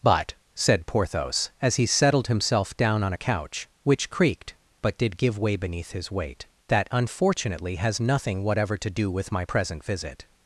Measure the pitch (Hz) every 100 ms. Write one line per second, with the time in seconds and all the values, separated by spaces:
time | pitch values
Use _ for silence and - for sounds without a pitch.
0 | 120 82 - - _ - - 98 - 113
1 | 92 82 71 - - _ 131 123 117 -
2 | 143 143 120 110 - 110 95 - 117 107
3 | 98 90 - 95 76 - - _ 143 143
4 | - - 165 87 - - _ _ 110 -
5 | 117 92 127 104 107 101 92 85 85 90
6 | 85 95 76 - - _ - 107 98 123
7 | 120 - 190 185 107 85 90 90 113 104
8 | 117 135 - 95 101 104 101 104 107 92
9 | 101 92 - 95 90 117 90 80 - 92
10 | 80 65 - _